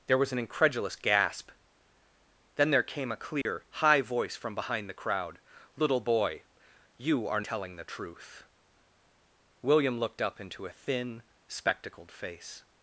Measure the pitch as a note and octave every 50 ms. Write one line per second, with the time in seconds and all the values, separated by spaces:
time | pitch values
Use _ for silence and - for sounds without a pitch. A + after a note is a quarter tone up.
0 | _ - C3 C3 C3+ B2+ B2+ B2 A#2 - - - D#3+ D3+ C3 A#2+ G2+ F#2+ - -
1 | - A2 G#2 G2+ G2 E2+ - - - - - _ _ _ _ _ _ _ _ _
2 | _ _ _ _ _ _ _ _ _ _ _ - C#3+ D3 D3+ B2+ - - - D3
3 | C3+ B2 A2+ - - - D#3+ C#3+ C3 G#2+ F2+ D#2+ - _ - - D#3 D3+ D3+ C#3+
4 | B2 A2 B2 A#2+ G#2+ F#2+ - - - A#2 G#2 G#2 G2+ - B2 A2 G#2 G2 F#2+ -
5 | - A2+ G2+ F#2+ F2+ E2+ - - _ - - - - - _ - D#3 C#3+ C3+ B2
6 | G#2+ A#2+ A#2 A2+ G#2 F2 D#2+ D2+ - _ _ _ - - - - _ _ _ -
7 | A#2+ D3+ D3+ B2+ G#2+ G2+ G#2+ G#2 G#2 - A2+ G#2+ F#2+ F#2 F2+ E2+ E2 - - -
8 | G#2 F2 E2+ - - - - - - _ _ _ _ _ _ _ _ _ _ _
9 | _ _ _ _ _ _ _ _ _ _ _ _ - B2 D3+ D#3 C#3 C3 A#2+ A#2
10 | A#2 A2 - - A2+ G2+ - - G2+ F#2 - - G2 F#2 - - - - C3+ B2
11 | B2 B2 A2+ A#2 - _ _ _ _ _ - - - F#2+ F#2 - - G2 - -
12 | F2 F2 - - - F#2 F2 E2 - - - - - _ _ _